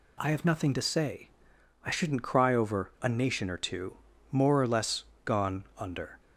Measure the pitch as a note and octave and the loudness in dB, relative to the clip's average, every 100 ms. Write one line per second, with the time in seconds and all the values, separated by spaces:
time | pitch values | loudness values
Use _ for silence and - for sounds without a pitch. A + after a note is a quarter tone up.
0 | _ - D3 D3+ E3+ D#3+ D3+ C3 - D#3+ | _ -4 -2 2 2 2 2 0 0 0
1 | C#3+ F#2+ - _ - _ _ _ - - | -2 -6 -16 _ -20 _ _ _ -6 -2
2 | E3 C3+ - C3+ B2+ A#2+ G#2+ G2+ F#2 _ | 0 -2 2 2 4 2 2 -2 -4 _
3 | B2 A#2 C3 - G2 F2 - F2+ F#2+ - | -2 0 0 -2 -4 -4 -6 -6 -8 -12
4 | - _ - C3+ C#3 C#3+ B2 A2+ G#2+ - | -20 _ -4 2 4 4 4 2 0 -6
5 | - _ - G#2+ G2 F#2+ - - G2 F2 | -10 _ -2 0 0 -4 -10 -12 -10 -8
6 | D#2+ - _ | -10 -14 _